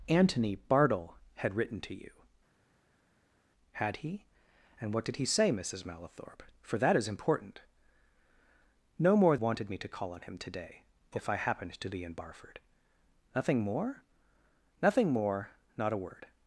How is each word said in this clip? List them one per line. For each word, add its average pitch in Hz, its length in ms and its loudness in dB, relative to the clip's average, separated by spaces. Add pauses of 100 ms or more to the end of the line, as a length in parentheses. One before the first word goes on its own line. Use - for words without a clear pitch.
"Antony 160 460 4
Bartle 120 600 2 (180)
had 104 180 -2
written 107 280 -2
to - 120 -10
you, - 300 -16 (1500)
had 104 240 -4
he? 180 280 -10 (540)
And 107 140 -4
what 113 100 -2
did 123 140 -6
he 135 80 -2
say, 214 260 2
Missus 92 320 -6
Mallathorpe? 87 600 -14 (180)
For - 160 -4
that 151 180 4
is 107 120 0
important!" 104 520 -2 (1400)
"No 185 200 6
more 175 180 8
wanted 113 340 0
me 95 100 -6
to 98 100 -10
call 90 240 -8
on 87 80 -12
him 92 180 -14
today, - 460 -12 (280)
if - 160 -6
I 107 60 0
happened 98 460 -4
to 95 100 -6
be 90 140 -6
in 85 80 -10
Barford." - 480 -14 (760)
"Nothing 131 240 2
more?" 139 460 -4 (760)
"Nothing 202 300 4
more 104 400 0 (260)
not 110 160 0
a 107 40 0
word." - 300 -10 (200)